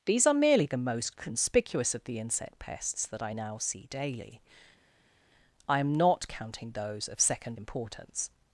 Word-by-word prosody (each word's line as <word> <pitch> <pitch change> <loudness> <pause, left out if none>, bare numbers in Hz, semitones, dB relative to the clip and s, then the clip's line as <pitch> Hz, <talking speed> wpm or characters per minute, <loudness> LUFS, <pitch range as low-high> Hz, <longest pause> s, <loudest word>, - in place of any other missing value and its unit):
These 235 +6 +6
are 300 - +8
merely 290 - +6
the 130 -2 -4
most 120 -3 -2
conspicuous 125 - +2
of 120 - -10
the 120 -3 -6
insect 115 +1 -3
pests - - -4
that 110 - -11
I 110 -1 -5
now 110 0 -7
see 95 - -3
daily. 135 -3 -7 1.3
I 140 -1 +3
am 145 +1 +1
not 175 +2 +4
counting 110 +1 -10
those 105 -1 -6
of - - -14
second 115 -2 +3
importance. 110 +1 -7
120 Hz, 160 wpm, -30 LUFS, 110-145 Hz, 1.3 s, are